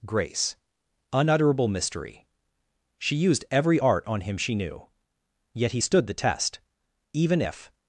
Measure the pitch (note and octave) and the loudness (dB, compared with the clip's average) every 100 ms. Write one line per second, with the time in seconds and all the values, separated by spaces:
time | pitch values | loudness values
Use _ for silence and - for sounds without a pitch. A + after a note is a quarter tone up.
0 | G2+ G#2+ E2+ - - - _ _ _ _ | -2 -2 -2 -4 -6 -6 _ _ _ _
1 | _ C3 D#3 D#3 D3+ C3+ A#2 F#2+ - - | _ 0 2 4 4 4 0 0 -4 -6
2 | C2 G#1+ _ _ _ _ _ _ _ _ | -12 -14 _ _ _ _ _ _ _ _
3 | - D3 F#3 C3 - C#3 E3 E3 C3 F#2 | -4 2 2 2 2 0 2 4 4 2
4 | - G#2+ F#2 G2 - A2 E2+ - - _ | 0 -6 -4 -6 -4 -2 -4 -8 -18 _
5 | _ _ _ _ _ A2+ A#2 A#2+ - F#3 | _ _ _ _ _ -4 -2 -2 2 2
6 | G#2 G2 A#2+ - - - _ _ _ _ | 2 -2 -2 -2 -6 -8 _ _ _ _
7 | _ D3 E3 F3 F2 - - _ | _ -2 0 0 -2 -8 -20 _